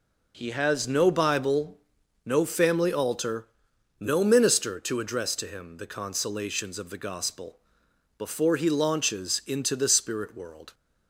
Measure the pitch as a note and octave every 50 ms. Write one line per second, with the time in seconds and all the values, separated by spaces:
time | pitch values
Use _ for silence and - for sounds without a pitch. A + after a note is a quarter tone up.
0 | _ _ _ _ _ _ _ - A#2+ A#2 A#2 C3+ C#3+ D3 D3+ C3+ A#2 B2 C3+ C#3+
1 | E3+ F#3 E3 E3 D#3+ D3+ D3 C#3 C3 C#3 C#3 D3 D3 E3+ - _ _ _ _ _
2 | _ _ _ _ _ A#2 B2+ D3 E3 D#3 - - E3+ E3 E3+ E3+ E3+ F3 - D3
3 | C3+ B2 A#2 - - A#2 A2+ A2+ A2+ _ _ _ _ _ _ _ _ _ _ _
4 | G#2 B2 D3 F3 G3+ G#3 A3+ B3 A#3 G3 - - - A#2 F#2+ F2 - - B2+ A#2
5 | A2+ G#2 A#2 B2 A2 F#2 - - A2 E2+ G2+ F#2+ F2 E2+ E2+ E2 G2+ - - G#2+
6 | G2+ G2 F#2+ - - A2+ G#2 G#2 G#2 G2+ - - G#2+ F#2+ F2+ G#2+ G2 F2 G2+ F#2+
7 | - G2+ F#2 F2 - - - - F2+ E2 - _ _ _ _ _ _ _ _ _
8 | _ _ _ _ G#2+ - - - D#3 E3 E3 C#3 D#3 E3 D3+ C#3+ D3+ D#3 D#3 D3+
9 | - - A2+ F#2+ F#2 F2 - - - - C3+ C#3 C3+ - C#3+ B2+ C#3 B2+ - -
10 | - - A2+ G#2+ G#2 - - G#2 F2+ E2 D#2+ D#2 D#2+ - _ _ _ _ _ _
11 | _